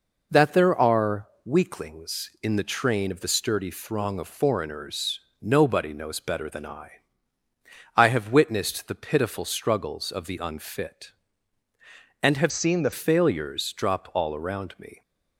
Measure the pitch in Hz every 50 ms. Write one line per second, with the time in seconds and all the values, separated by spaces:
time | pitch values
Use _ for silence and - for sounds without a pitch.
0 | _ _ _ _ _ _ 151 147 151 147 - 185 180 185 170 - 127 117 113 113
1 | 107 104 104 104 104 _ _ _ _ 110 135 180 180 - - - - 78 78 80
2 | 82 - - - - - _ _ - 110 107 101 92 - - - - 131 113 101
3 | 98 95 92 92 - 87 - - - 120 110 101 95 92 - - - - 113 107
4 | 101 101 98 92 76 - - - 147 143 123 92 80 76 73 73 73 71 - -
5 | - - - - _ _ _ _ - 101 131 147 156 127 101 90 78 78 76 73
6 | 78 78 78 - _ - 87 80 78 76 - 76 76 71 69 73 76 - - _
7 | _ _ _ _ _ _ _ _ _ _ _ _ _ - - - - _ _ -
8 | 117 113 131 123 101 104 117 147 156 - 110 101 87 - - - - - 101 _
9 | - - - 143 123 107 - - 87 - - - - 120 110 101 85 78 78 80
10 | - - - 95 82 92 92 85 87 82 78 78 - - - - 90 80 _ _
11 | - - _ _ _ _ _ _ _ _ _ _ _ _ _ _ _ - - -
12 | - _ _ _ - 139 147 135 170 156 - - - 165 175 180 151 120 - -
13 | - - 160 170 180 151 95 76 76 71 71 - - - - - 117 101 95 90
14 | _ - _ 90 82 78 76 76 80 90 98 98 98 87 - - - - - _
15 | _ _ _ _ _ _ _